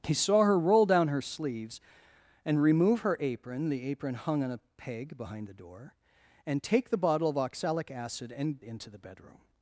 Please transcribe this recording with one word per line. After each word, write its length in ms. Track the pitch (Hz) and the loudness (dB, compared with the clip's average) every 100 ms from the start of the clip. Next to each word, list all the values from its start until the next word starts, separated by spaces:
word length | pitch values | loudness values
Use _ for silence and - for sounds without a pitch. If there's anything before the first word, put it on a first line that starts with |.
He 100 | - | -2
saw 300 | 151 - 208 | 0 4 6
her 160 | 208 190 | 6 4
roll 260 | 165 220 | 6 4
down 240 | 208 185 156 | 6 4 4
her 120 | 143 | 0
sleeves 580 | - - 151 117 110 - _ - _ _ _ _ | -4 -6 -6 -6 -10 -14 _ -20 _ _ _ _
and 180 | - 147 | 0 4
remove 400 | 151 160 185 233 | 6 6 4 4
her 160 | 214 170 | 0 -2
apron 500 | 143 120 127 127 160 | -2 -4 -8 -4 -2
the 140 | 135 | -2
apron 320 | 131 143 139 | -4 -6 -6
hung 280 | 120 - 151 | -4 -2 -2
on 80 | 131 | -2
a 80 | 123 _ _ | -6 _ _
peg 380 | - 117 143 | -10 -10 -10
behind 320 | 139 98 107 104 | -12 -12 -10 -12
the 60 | |
door 420 | 95 87 92 151 _ _ _ _ _ | -14 -18 -18 -20 _ _ _ _ _
and 180 | - 143 | -4 -4
take 260 | - 226 - | 2 0 2
the 80 | 208 | 0
bottle 320 | 170 156 160 | 2 2 0
of 80 | 143 | -2
oxalic 540 | 131 - 175 165 151 | -4 -4 -4 -4 -6
acid 400 | 131 120 - 120 | -10 -10 -10 -12
and 320 | 143 151 135 | -6 -6 -6
into 260 | 107 113 113 | -12 -14 -14
the 80 | 101 | -18
bedroom. 420 | 95 92 78 - _ _ | -18 -20 -20 -20 _ _